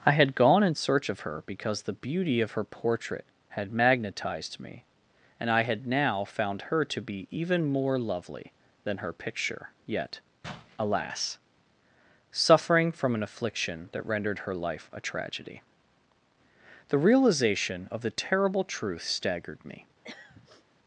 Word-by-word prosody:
I 145 - +8
had 145 -2 +6
gone 155 +11 +7
in 180 -5 +4
search 140 -1 +1
of 100 - -4
her 80 0 -7
because 105 +1 -5
the - - -5
beauty 140 -3 -1
of 110 - -1
her 110 - -3
portrait 115 +3 -4 0.2
had 100 -1 -7
magnetized 115 -4 +1
me, - - -15 0.6
and 115 - -3
I 115 0 +5
had 115 +1 -2
now 125 -6 +1
found 100 -3 -3
her 160 -1 +2
to 145 - -4
be 100 -3 -9
even 170 -1 0
more 135 -1 +1
lovely 100 -7 -7 0.3
than - - -3
her - - -6
picture, - - -5 0.2
yet, - - -5 0.6
alas! - - -2 0.9
suffering 165 +1 +6
from 135 -7 -1
an 110 -2 -2
affliction 90 -3 -4
that - - -7
rendered 105 -2 -2
her 95 - -4
life 85 -1 -6
a - - -11
tragedy. - - -7 1.3
The 145 - +3
realization 140 - +4
of 115 0 -7
the 110 - -2
terrible 195 0 +1
truth 85 - -6
staggered - - -3
me. - - -16
120 Hz, 145 wpm, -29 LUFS, 105-155 Hz, 1.3 s, I